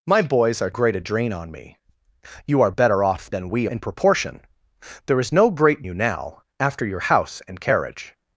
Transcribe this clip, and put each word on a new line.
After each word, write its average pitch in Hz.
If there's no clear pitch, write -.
My 202
boys 117
are 95
great 117
a 92
drain 107
on 85
me. -
You 143
are 101
better 101
off 95
than 92
we 117
in 113
proportion; -
there 131
is 123
no 214
great 151
you 90
now, 95
after 135
your 95
house -
and 92
carriage." -